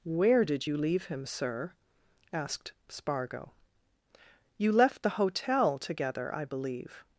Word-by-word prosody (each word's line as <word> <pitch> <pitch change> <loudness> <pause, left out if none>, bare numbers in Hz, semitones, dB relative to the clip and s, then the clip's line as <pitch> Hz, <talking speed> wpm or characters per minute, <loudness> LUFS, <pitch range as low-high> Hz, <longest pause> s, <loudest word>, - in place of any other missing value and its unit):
"Where 195 +9 +5
did 145 -6 -2
you 150 -1 -1
leave 165 +5 0
him, 135 0 -7
sir?" 125 +7 -5 0.6
asked - - -5 0.2
Spargo. - - -6 1.0
"You 215 -1 +2
left 250 +4 +6
the 210 -1 0
hotel 210 - +3
together, 130 -5 -4
I 150 - -4
believe?" 135 -2 -7
165 Hz, 125 wpm, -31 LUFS, 135-215 Hz, 1.0 s, left